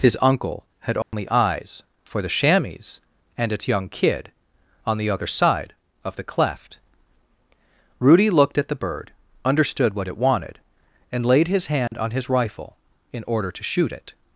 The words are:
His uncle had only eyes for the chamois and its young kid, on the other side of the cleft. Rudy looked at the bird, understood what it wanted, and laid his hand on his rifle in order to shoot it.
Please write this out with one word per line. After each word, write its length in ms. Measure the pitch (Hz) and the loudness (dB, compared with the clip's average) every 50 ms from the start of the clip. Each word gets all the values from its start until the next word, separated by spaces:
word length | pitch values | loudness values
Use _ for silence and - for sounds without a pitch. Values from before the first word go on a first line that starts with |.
His 160 | - 123 107 - | 6 4 4 4
uncle 460 | - 131 139 123 - 87 - - _ _ _ _ | 2 2 2 2 -2 -6 -8 -8 _ _ _ _
had 180 | - - 113 | -6 -4 -4
only 320 | 107 110 _ - 107 104 - | -4 -4 _ -6 -8 -4 0
eyes 540 | 113 123 110 95 82 - - - - - _ _ _ _ | 2 2 2 2 0 -4 -8 -12 -16 -18 _ _ _ _
for 220 | _ - - 107 92 | _ -6 -6 -4 -4
the 60 | 87 | -2
chamois 680 | - - - 147 175 196 143 90 - - - - - - _ _ _ _ _ _ _ | -2 0 2 2 2 2 0 -4 -10 -8 -10 -10 -10 -10 _ _ _ _ _ _ _
and 140 | - 120 107 | -6 -4 -4
its 160 | 107 101 - | -2 -4 -2
young 200 | - 113 98 95 | -2 -2 -2 -2
kid, 440 | 90 - - - 160 95 69 - - _ _ _ _ _ _ _ _ _ _ _ | -6 -4 0 0 0 0 -2 -8 -14 _ _ _ _ _ _ _ _ _ _ _
on 120 | 117 110 | -4 -2
the 120 | 107 107 104 | -2 0 -2
other 180 | 98 92 87 | -2 -2 -2
side 460 | - - - 175 165 113 82 - - - _ _ _ _ _ _ | -2 0 2 2 2 2 0 -4 -10 -16 _ _ _ _ _ _
of 100 | 95 - | -10 -8
the 80 | - 95 | -8 -12
cleft. 560 | - - - 151 101 73 - - - - _ _ _ _ _ _ _ _ _ _ _ _ _ _ _ _ _ _ _ _ _ _ _ _ _ | -6 0 0 0 0 0 -10 -16 -20 -20 _ _ _ _ _ _ _ _ _ _ _ _ _ _ _ _ _ _ _ _ _ _ _ _ _
Rudy 300 | 120 131 160 180 214 220 | 6 8 8 8 6 4
looked 280 | 185 156 143 - - | 6 4 4 4 2
at 120 | 147 139 - | -4 -2 -2
the 100 | 143 135 | -6 -6
bird, 320 | - 87 78 69 - - _ _ _ _ _ - | -4 -6 -6 -8 -10 -14 _ _ _ _ _ -4
understood 520 | _ 131 143 147 147 - - - 131 110 98 | _ 0 2 2 0 0 0 0 0 0 0
what 120 | 101 95 | -2 -6
it 120 | 92 76 - | -6 -4 0
wanted, 400 | 120 135 127 98 80 - - - _ _ _ _ _ _ _ _ _ _ | 0 2 2 0 -2 -8 -14 -18 _ _ _ _ _ _ _ _ _ _
and 140 | - 123 117 | -6 -2 2
laid 220 | 120 127 147 165 | 4 4 4 4
his 200 | 165 196 190 185 - | 2 0 -2 0 -2
hand 240 | 151 139 123 117 113 | -2 -2 -2 -4 -4
on 140 | - 107 113 | -4 -6 -4
his 180 | 110 131 127 - | -4 -4 -2 0
rifle 480 | 127 127 120 107 - - - - - _ _ _ _ _ _ _ | 0 0 0 -2 -6 -12 -16 -16 -16 _ _ _ _ _ _ _
in 120 | - 117 | -12 -10
order 280 | 110 - 117 110 101 92 | -4 -2 -2 -2 -2 -4
to 120 | - - | -6 -8
shoot 280 | - - - 180 165 117 | -8 -2 0 0 0 0
it. 220 | - - _ - - _ _ _ _ | -2 -8 _ -20 -20 _ _ _ _